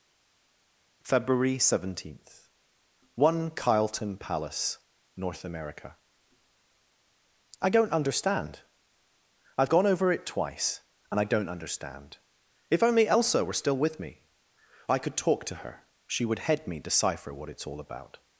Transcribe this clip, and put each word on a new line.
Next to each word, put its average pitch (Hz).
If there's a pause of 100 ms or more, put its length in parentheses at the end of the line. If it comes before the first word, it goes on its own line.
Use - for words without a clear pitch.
(1040)
February 131
seventeenth, - (680)
one 165
Kyleton 107
Palace, - (380)
North 92
America 80 (1600)
I 185
don't 220
understand. 139 (960)
I've 135
gone 185
over 185
it -
twice, - (300)
and 104
I 104
don't 104
understand. 73 (500)
If 170
only 226
Elsa 180
were 87
still 139
with 156
me! - (640)
I 131
could 143
talk -
to 90 (120)
her. - (220)
She -
would 110
head -
me 82
decipher 87
what 73
it's -
all 73
about. 64 (200)